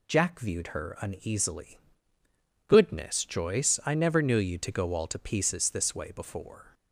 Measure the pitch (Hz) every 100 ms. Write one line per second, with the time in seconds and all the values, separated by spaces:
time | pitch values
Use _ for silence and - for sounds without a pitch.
0 | _ 156 170 - 110 85 82 - 78 -
1 | 104 95 113 107 - 82 - - _ _
2 | _ _ _ _ _ _ _ 208 196 78
3 | 73 - - - 85 104 147 - - 156
4 | 165 160 143 117 92 87 - 98 87 85
5 | 80 - - 107 - 87 - 98 - -
6 | 76 - - 85 - - - _ _